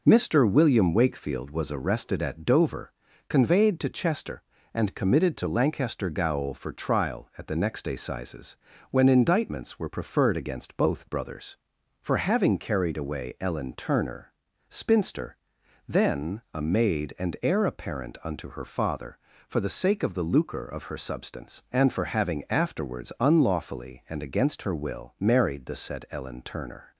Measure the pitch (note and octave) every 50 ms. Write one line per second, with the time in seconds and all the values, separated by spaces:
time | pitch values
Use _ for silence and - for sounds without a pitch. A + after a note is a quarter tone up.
0 | _ - G3+ A#3 - - - D3+ B2 G#2 F#2+ C3+ E3 D#3 B2+ A2+ F#2+ E2+ D#2+ G#2
1 | B2 B2+ - - - D#2 C2+ B1 C2 C#2+ D2 D#2+ D#2 C#2+ D2+ C2+ C2 F2+ G#2+ A#2
2 | - - G2+ D#2 D#2+ C#2 C2 D#2+ D#2+ - B2 D#3 F3 - - A#1+ G#1 - _ _
3 | _ _ _ _ _ _ - C#3 B2 G#2 E3+ G3 G#3+ G#3+ F3+ D#3+ - B2+ - -
4 | - E3+ D3+ - - - B1+ - _ _ _ _ _ _ - A#2 A2 G2 - -
5 | - F#2+ A2+ D#3 F#3 F3 C#3 - F2+ E2 D#2+ A2 B2+ D3+ - - C3+ A2+ - -
6 | G2+ F2 D#2 F#2+ F2 D#2+ D2+ C#2+ C#2 C#2 C2 - - D2 C2+ - - - A#2 G#2+
7 | F2+ D2 B1 A1+ A#1 _ _ - - - D#2 D#2+ G2 A2 - - - D#2+ C2+ C2
8 | - - C#2+ A#1+ B1 - - A1+ A#1 - - _ _ _ - - - _ - C3
9 | C3 C3 C3 B2+ A#2+ D#3+ F3 G#3+ A3+ - D#2 C2+ A#1+ - - _ E2+ D#2 - F2+
10 | E2+ - - D3 C3+ A#2 F2+ E2 C2+ C#2 C2 B1 - - - - D#2 D#2+ F2 -
11 | - _ D2+ C#2 B1+ - - - - - - _ _ _ _ _ _ _ _ _
12 | _ - C3+ G2+ F2+ F3+ A3 A#3+ G#3+ C3+ G2 - - - A2 F#2+ F2+ E2+ D2 D2
13 | C#2+ C#2 D2 C#2 B1+ B1+ - _ F#2 F#2 E2+ D2+ C2+ C2 - - - - D3 A#2+
14 | E2 B1+ A#1 A1+ - _ _ _ _ _ _ _ _ _ - - - - A3 A3
15 | F#3 - - - B1 A1+ - _ _ _ _ _ _ _ _ _ _ - G#2+ F#3+
16 | A3 D#3+ E2 C#2+ D2 D#2+ G2 A2+ _ _ - D#2+ D2+ D#2+ F2+ A2+ A#2 G#2 E2 D2
17 | D2+ C#2+ - - F#2 F2+ D#2 - - C3 F3+ G#3 G#3+ D3 - - - F2 D2+ C2+
18 | B1 A#1 - - - E2 D#2 C#2+ - C#2 C#2 C#2 C2 - - - A2 F#2 D2+ -
19 | A#1+ A#1+ - _ _ _ _ _ _ _ - B2 F#2+ F#2+ - - - F#3 G#3 G3+
20 | - G#2+ F2 F#2 E2 E2 G2 D3+ E3 - - C2 A#1 - C#2+ D#2 - - D#2 D2+
21 | - - C#2+ C2 - - - B1 - - - - _ _ - B2+ C3+ B2+ - -
22 | E2+ - - A2 G2+ E2 E2 D2 - - G#2+ C#3+ E3+ D#3+ - - D2+ B1+ B1 B1
23 | A1+ - - _ A#2+ C#3 E3 E3 C3+ G#2 F#2 E2 - - C#2+ B1 B1 B1+ B1+ B1
24 | _ _ E2 D2 C#2+ C#2 C2+ G2 A#2+ C#3+ - - - G#2 F2 D2 D2 C#2+ A#1+ A#1
25 | A#1 A#1+ _ _ F#2+ G#2+ A#2+ C3 A2 D#2 C#2+ C#2+ C2 - D2 - - - D2 C2+
26 | - _ D#2+ D2 C2 C2 A#1+ B1+ - - - E2 C#2 A#1+ A#1 - - - _